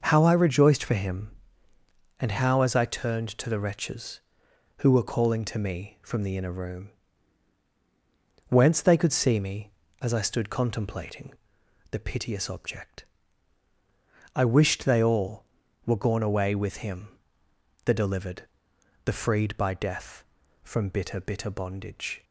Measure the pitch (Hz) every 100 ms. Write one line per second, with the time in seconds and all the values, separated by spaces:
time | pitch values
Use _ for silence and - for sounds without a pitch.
0 | - 156 165 170 175 135 147 143 - 107
1 | 95 92 107 - - _ _ _ _ _
2 | _ _ 107 101 127 131 127 123 117 -
3 | 120 113 113 - - 107 101 101 - 117
4 | - - _ _ _ _ _ _ 143 127
5 | 107 - 117 113 107 113 101 90 101 _
6 | - 117 98 95 92 90 90 90 101 _
7 | _ _ _ _ _ _ _ _ _ _
8 | _ _ _ _ _ 123 135 160 - 170
9 | 165 - 131 110 98 101 104 _ _ _
10 | 123 113 104 120 101 - 123 113 101 98
11 | 76 - - - _ _ _ _ _ 107
12 | - 120 - 101 - 92 - - - -
13 | _ _ _ _ _ _ _ _ _ _
14 | _ _ - - 123 131 156 - 143 117
15 | 113 113 98 107 _ _ _ _ - 110
16 | 120 113 107 104 101 101 101 - 107 92
17 | 101 _ _ _ _ _ _ _ - 110
18 | 101 95 95 87 - _ _ _ _ _
19 | - - - 107 107 - 98 95 98 92
20 | - - _ _ _ _ - 120 101 101
21 | 90 98 90 95 104 98 92 95 95 -
22 | - - _